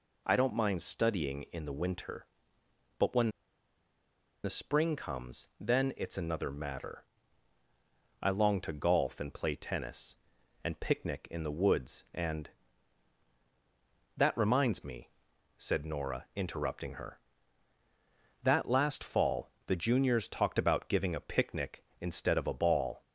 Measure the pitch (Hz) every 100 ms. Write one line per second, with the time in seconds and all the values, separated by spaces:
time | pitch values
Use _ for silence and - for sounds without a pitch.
0 | _ _ - 107 131 117 107 92 - -
1 | 113 104 69 69 - 85 73 69 90 92
2 | - - - _ _ _ _ _ _ _
3 | 104 123 117 - _ _ _ _ _ _
4 | _ _ _ _ 95 - - 147 165 151
5 | - 65 62 - - _ 107 127 135 -
6 | 95 - 85 80 73 71 73 67 - 50
7 | _ _ _ _ _ _ _ _ _ _
8 | _ _ 98 98 104 98 - 76 85 87
9 | 67 - 73 - 82 73 - 82 58 -
10 | - - _ _ _ _ 85 82 - 143
11 | - 73 - 85 78 76 98 80 62 -
12 | - - 85 78 76 _ _ _ _ _
13 | _ _ _ _ _ _ _ _ _ _
14 | _ - 143 - 107 131 135 - 71 60
15 | - _ _ _ _ _ - 80 76 73
16 | 69 65 - - 92 78 69 - 69 69
17 | 55 - _ _ _ _ _ _ _ _
18 | _ _ _ _ 131 147 - 127 143 -
19 | - 104 73 65 - _ - 92 113 127
20 | 135 117 - - 101 - 85 78 - 95
21 | 90 80 - - - 82 71 - _ _
22 | 90 - 90 80 73 67 85 78 64 58
23 | _